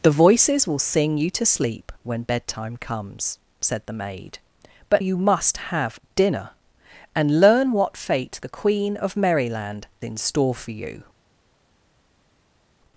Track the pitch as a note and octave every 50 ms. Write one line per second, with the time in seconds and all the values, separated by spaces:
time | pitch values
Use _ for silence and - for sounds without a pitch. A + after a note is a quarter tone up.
0 | - D#3+ D3 D3 E3 F3+ A#3 A#3+ - - C#4 C#4+ - F#3 D3+ C#3 - - - E3
1 | D3+ D#3 D#3 D3 D3+ F3+ - - A#3 - - - C#3+ A#2 A2 - - - - -
2 | _ A#2+ A#2 A2+ A#2 - A#2+ A#2 _ - - A2+ A2 A2 A#2+ - - - A#2 A2
3 | G2+ G2 G2+ G#2+ - - - _ _ _ _ _ - - B2 G#2+ _ - A2 A2
4 | G2+ G2+ G2 F#2 F#2 F#2+ - - _ _ _ _ - - _ _ - _ G#3 -
5 | G3 F#3 F#3+ F3 F#3+ G3+ F#3+ D#3+ - - - - - - F#3 D#3+ C3 A2+ - -
6 | _ _ _ - F#3+ G3+ D3+ G2+ - - - _ _ _ _ _ _ _ - -
7 | - _ _ E3 D3+ D3 D3 D#3 F#3+ G3+ A3+ B3+ C4+ C4 A#3 G3+ G3 - - -
8 | - - E3 E3+ - - - - - - - - - G#3 G#3 G#3 G3+ G3+ G3+ -
9 | - F#3+ - G3+ G3 F3+ E3+ D3 B2 A#2 A2+ A2 G#2 G#2 G#2 G#2 G#2+ _ _ _
10 | - A#2 A2 G#2+ - - - D3+ C3+ C3 A#2+ - - - A2 G#2+ G2 - - -
11 | - _ _ _ _ _ _ _ _ _ _ _ _ _ _ _ _ _ _ _
12 | _ _ _ _ _ _ _ _ _ _ _ _ _ _ _ _ _ _ _